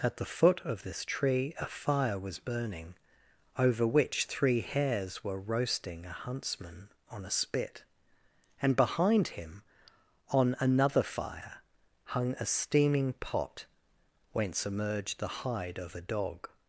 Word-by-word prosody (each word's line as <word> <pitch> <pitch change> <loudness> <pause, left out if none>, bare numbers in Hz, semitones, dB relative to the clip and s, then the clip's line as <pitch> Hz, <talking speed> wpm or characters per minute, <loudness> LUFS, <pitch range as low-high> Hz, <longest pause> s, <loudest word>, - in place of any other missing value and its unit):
At 120 -1 0
the - - -4
foot 180 +2 +5
of 115 - -4
this - - -6
tree 135 +2 +1
a - - -2
fire 135 -8 0
was 95 -2 -7
burning, 105 -9 -5 0.6
over 125 -2 +4
which 135 +5 +3
three 125 -4 +2
hares 120 -11 -1
were 95 -2 -4
roasting 100 -5 -2
a 90 - -10
huntsman 95 -5 -7 0.2
on 105 -4 -10
a 95 - -10
spit, - - -1 0.8
and 135 -1 +4
behind 175 - +4
him, 85 +4 -12 0.7
on 130 -2 +4
another 135 +1 +4
fire, - - -8 0.4
hung 125 0 -1
a - - -3
steaming 145 -3 +3
pot, - - -5 0.7
whence 100 -5 -1
emerged 105 0 -3
the - - -3
hide 90 0 -5
of 90 -1 -8
a 85 - -8
dog. 100 +1 -4
120 Hz, 135 wpm, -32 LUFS, 95-135 Hz, 0.8 s, foot